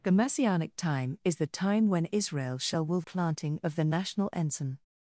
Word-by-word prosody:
The 190 Hz, -, +2 dB
Messianic 210 Hz, -, +3 dB
time 140 Hz, -2 st, -2 dB
is 180 Hz, -3 st, +2 dB
the 155 Hz, -, 0 dB
time 200 Hz, +8 st, +2 dB
when 175 Hz, -4 st, +2 dB
Israel 155 Hz, -11 st, -2 dB
shall 165 Hz, +5 st, 0 dB
will 175 Hz, +3 st, 0 dB
planting 160 Hz, -3 st, -2 dB
of 165 Hz, -3 st, -1 dB
the 165 Hz, -, 0 dB
national 190 Hz, +6 st, 0 dB
ensign. 150 Hz, -5 st, -3 dB
170 Hz, 180 wpm, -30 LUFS, 155-195 Hz, -, Messianic